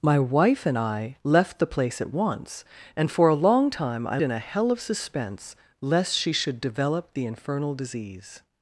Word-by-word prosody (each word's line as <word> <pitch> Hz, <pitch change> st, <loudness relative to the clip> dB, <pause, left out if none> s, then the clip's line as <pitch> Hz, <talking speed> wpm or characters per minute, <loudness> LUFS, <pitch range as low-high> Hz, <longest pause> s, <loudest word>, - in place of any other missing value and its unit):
"My 150 Hz, -1 st, +5 dB
wife 150 Hz, -, +3 dB
and 125 Hz, -, +1 dB
I 110 Hz, +3 st, -4 dB
left 170 Hz, +5 st, +3 dB
the 165 Hz, -, +2 dB
place 125 Hz, -4 st, -3 dB
at -, -, -6 dB
once, -, -, -4 dB, 0.3 s
and 155 Hz, 0 st, 0 dB
for 170 Hz, -2 st, +6 dB
a 155 Hz, +1 st, +2 dB
long 250 Hz, +8 st, +6 dB
time 120 Hz, -, -4 dB
I 130 Hz, -, -3 dB
in 140 Hz, -6 st, +1 dB
a 115 Hz, -, -3 dB
hell 210 Hz, -, -1 dB
of 240 Hz, -, -1 dB
suspense 115 Hz, -, -6 dB, 0.2 s
lest 175 Hz, +6 st, +1 dB
she 165 Hz, -, +1 dB
should 140 Hz, -6 st, -1 dB
develop 140 Hz, +7 st, -2 dB
the 135 Hz, -3 st, -4 dB
infernal 140 Hz, +5 st, -5 dB
disease. 110 Hz, -8 st, -10 dB
140 Hz, 190 wpm, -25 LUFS, 120-170 Hz, 0.3 s, for